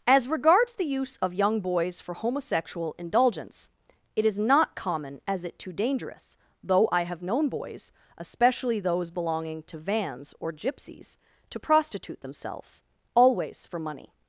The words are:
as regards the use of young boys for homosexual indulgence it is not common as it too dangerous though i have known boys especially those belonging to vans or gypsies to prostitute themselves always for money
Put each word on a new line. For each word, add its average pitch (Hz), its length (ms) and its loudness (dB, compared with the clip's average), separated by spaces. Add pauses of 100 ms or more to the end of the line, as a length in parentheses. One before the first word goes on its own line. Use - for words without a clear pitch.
as 254 200 6
regards 320 480 4
the 370 100 -2
use 269 360 -4
of 180 120 0
young 202 280 2
boys 180 400 0
for 180 120 -8
homosexual 180 840 -4
indulgence 175 680 0 (480)
it 220 80 0
is 202 140 2
not 262 360 4
common 151 540 -4
as 190 160 -2
it - 140 -10
too 190 140 -10
dangerous 208 640 -4 (280)
though 190 260 4
i 175 140 2
have 175 180 -6
known 247 260 2
boys - 440 -6 (260)
especially 240 600 2
those 175 300 0
belonging 160 540 -4
to - 140 -12
vans 156 600 -4
or 165 120 -4
gypsies - 680 -8 (320)
to 208 100 -8
prostitute - 600 0
themselves - 600 -10 (320)
always 233 520 4
for 175 120 -8
money 151 360 -8 (140)